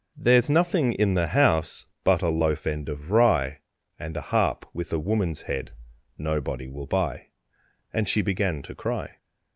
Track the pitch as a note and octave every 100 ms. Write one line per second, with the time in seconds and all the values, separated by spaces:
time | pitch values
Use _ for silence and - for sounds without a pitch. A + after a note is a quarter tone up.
0 | _ - A2 B2 A#2+ D3+ F3+ F3+ B2+ -
1 | G2+ F#2 D#2+ A#2 C3 D#2+ - - - _
2 | - F2 F2 D#2+ D#2+ D2+ D#2+ D2+ C#2+ C#2+
3 | D2+ G#2+ A#2+ D#2+ C2+ - _ _ _ _
4 | D#2 D2 - A2+ F2 - - - E2+ E2
5 | E2 A2 F2+ D#2 - C#2 C2 - - -
6 | _ - D#2 D#2 D2 B1+ C2 C#2+ C#2 F#2+
7 | D#2+ B1 - _ _ _ _ _ _ -
8 | G#2+ A2 F#2 F#2+ G2 D2+ - - A2+ A#2
9 | D2+ - _ _ _